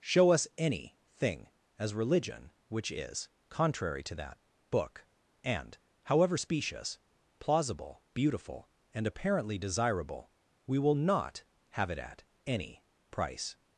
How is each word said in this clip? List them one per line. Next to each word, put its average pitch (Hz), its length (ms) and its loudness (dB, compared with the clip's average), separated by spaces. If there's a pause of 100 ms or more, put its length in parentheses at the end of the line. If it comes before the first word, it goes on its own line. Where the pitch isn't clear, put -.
Show 180 280 8
us 160 160 4 (100)
any 139 400 -2 (140)
thing, 80 380 -2 (280)
as 107 160 -2
religion, 113 580 0 (180)
which 110 220 -4
is 62 380 -8 (200)
contrary 90 540 0
to - 120 -10
that 71 240 -10 (320)
Book, - 340 -2 (380)
and, 82 340 -4 (260)
however 170 340 4
specious, - 640 -4 (400)
plausible, 120 760 -2
beautiful, 123 560 -2 (240)
and 110 120 -4
apparently 107 540 -2
desirable, 87 720 -2 (340)
we 135 140 0
will 147 160 4
not 147 480 0 (280)
have 95 200 0
it 78 80 -4
at - 240 -12 (240)
any 92 380 -6 (260)
price. - 460 -4 (200)